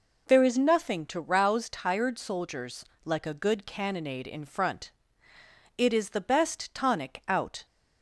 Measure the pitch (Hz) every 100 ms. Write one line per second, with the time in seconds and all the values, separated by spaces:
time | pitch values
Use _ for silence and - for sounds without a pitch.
0 | _ _ - 262 262 240 285 339 - 185
1 | 151 175 151 185 196 226 220 - 185 196
2 | 247 233 - 185 175 139 123 - - _
3 | 160 156 160 147 202 214 - - 196 185
4 | 151 131 131 151 147 - 180 101 - _
5 | _ _ _ - - - _ - 247 220
6 | 202 208 175 269 320 - - - 269 196
7 | 135 - - 185 135 - - _ _ _